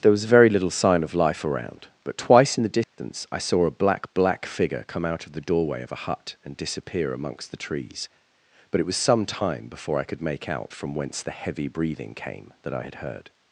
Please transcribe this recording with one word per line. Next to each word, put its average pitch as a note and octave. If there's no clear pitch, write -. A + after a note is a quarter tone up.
There G#2+
was G#2
very A#2
little F#2
sign F2+
of D2+
life E2
around, A#1+
but -
twice C3
in B2
the A2
distance -
I -
saw F2+
a D#2
black -
black F#2
figure D2+
come E2+
out E2
of D#2
the D2
doorway D#2
of A#1+
a C2+
hut -
and C#2
disappear D#2
amongst C2+
the -
trees, C2+
but -
it D#2+
was F#2
some A2
time C2+
before D2+
I C#2
could C#2+
make D#2
out C2+
from D2
whence C#2+
the -
heavy D2+
breathing C2
came G1+
that C2
I B1
had B1
heard. A#1